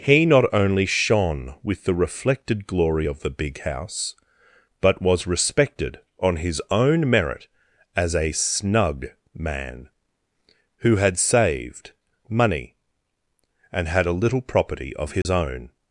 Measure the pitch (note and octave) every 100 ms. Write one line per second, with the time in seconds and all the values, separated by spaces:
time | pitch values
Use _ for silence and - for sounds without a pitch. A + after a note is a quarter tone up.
0 | - D3 E3 C3+ A#2+ G#2 G2 G2 F#2+ -
1 | - G#2+ F2+ D2 B1+ - G#2 F#2 - F2
2 | F2 - B2+ C3+ - G#2+ G2 F#2 E2 D#2+
3 | D#2 C#2 - C2+ D2 C#2 D#2+ C2+ F#2+ -
4 | - - _ _ _ _ _ _ F#2+ F#2+
5 | F#2 F2+ F2 F2+ - - C#3 - C2+ -
6 | _ _ F#2 E2 F2 D#2 - G2+ C3 E3
7 | C#3+ A#2 D2+ A#1+ - _ _ _ _ -
8 | F2 E2 D#2 D2+ - - G2 A2 F2 C#2
9 | B1+ _ _ - D#2+ C#2 C2 B1+ C2 _
10 | _ _ _ _ _ _ _ _ A#2 G#2
11 | G2 F2+ - B2 G2+ C2+ A#1+ - - _
12 | _ _ _ A2+ A#2 D#2 A#1 _ _ _
13 | _ _ _ _ _ _ _ F#2 D#2+ F#2
14 | F2 F2 A2+ B2+ - G2+ - - C2+ -
15 | D2+ - F#2 F#2 D2 B1+ B1 _ _